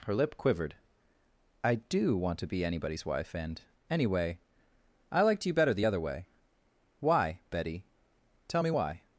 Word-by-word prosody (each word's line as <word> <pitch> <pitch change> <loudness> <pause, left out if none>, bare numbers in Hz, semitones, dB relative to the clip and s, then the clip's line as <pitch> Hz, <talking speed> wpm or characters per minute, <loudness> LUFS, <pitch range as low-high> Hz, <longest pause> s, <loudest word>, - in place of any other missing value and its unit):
Her - - -1
lip - - +2
quivered. - - +1 0.9
"I 120 - +4
do 120 - +1
want 90 -2 -2
to - - -5
be 90 -2 -2
anybody's 80 -2 -4
wife - - -4
and, 80 -1 -6 0.3
anyway 95 - +1 0.7
I 175 - +5
liked 210 -1 +4
you 180 - +1
better 160 -5 +5
the 105 +1 +1
other 100 -5 +2
way." 85 +2 -5 0.7
"Why, 80 +3 +3
Betty? 85 +2 -4 0.6
Tell 170 0 +1
me 165 0 +2
why." 85 - -1
90 Hz, 155 wpm, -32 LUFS, -, 0.9 s, I